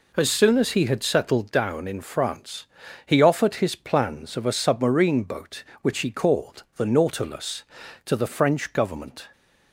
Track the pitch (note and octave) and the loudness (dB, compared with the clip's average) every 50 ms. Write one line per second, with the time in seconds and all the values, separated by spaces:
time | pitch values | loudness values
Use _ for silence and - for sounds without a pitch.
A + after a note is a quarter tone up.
0 | _ _ _ - D3+ C3 - - G#3+ A3 A#3 C4 A#3 - - G3+ D#3 A2+ C#3 A#2 | _ _ _ -2 0 0 4 4 4 6 6 4 2 2 0 0 2 2 0 -2
1 | - - - D#3 - - C#3 A#2 G#2 - - C3 A2+ G2 E2 D#2 F2 F#2+ G2 F#2+ | -2 0 0 0 2 2 0 0 0 0 -2 0 0 0 -6 -6 -8 -8 -8 -10
2 | F2+ - - D#3 C3+ G#2 D#2 - - - - - - _ _ - - - - - | -10 -6 -2 -2 -2 -2 -4 -8 -14 -16 -16 -16 -16 _ _ -20 -20 -20 -20 -20
3 | - - D#3 C#3 C#3+ E3+ E3+ - A#3 G3 - - F#3+ E3+ - - _ - - D3 | -2 0 4 6 6 6 6 4 0 -2 0 0 -2 -2 -2 -8 _ 0 0 2
4 | A#2 F#2 D#2 D2 D#2+ - - A#2+ A2+ B2 A#2 - - - B2 A2+ B2 B2 B2+ D3+ | 2 0 -4 -10 -14 -10 -8 -4 -2 -2 -2 0 0 0 2 2 2 2 4 4
5 | F#3 F3 D3 B2 G2+ F2+ - - - _ - - - - - - - C#3 - - | 2 2 2 0 -2 -2 -8 -12 -12 _ -18 -18 -18 -20 -20 -4 -4 -2 -2 -2
6 | - B2+ A2 - - F3 C#3 F2 - - _ - - _ _ - A2+ G#2+ A#2 D3 | -6 -6 -4 0 2 2 2 2 -2 -10 _ -20 -20 _ _ -4 -2 2 4 4
7 | E3+ D3+ - - A2 D#2+ C#2+ - - - - - - _ - - - - - - | 4 2 0 -6 -6 -8 -8 -10 -10 -10 -10 -12 -14 _ -20 -20 -20 -20 -20 -18
8 | _ - C#3 A2 A#2+ - - - D3+ C#3+ D3+ D3 - - _ - A2+ F#2+ E2 D2 | _ -4 -2 -2 -2 -4 0 0 2 2 2 -2 -4 -4 _ -2 -2 -2 -4 -12
9 | C#2+ C#2 _ - - - _ _ _ _ _ _ _ _ | -12 -14 _ -20 -20 -20 _ _ _ _ _ _ _ _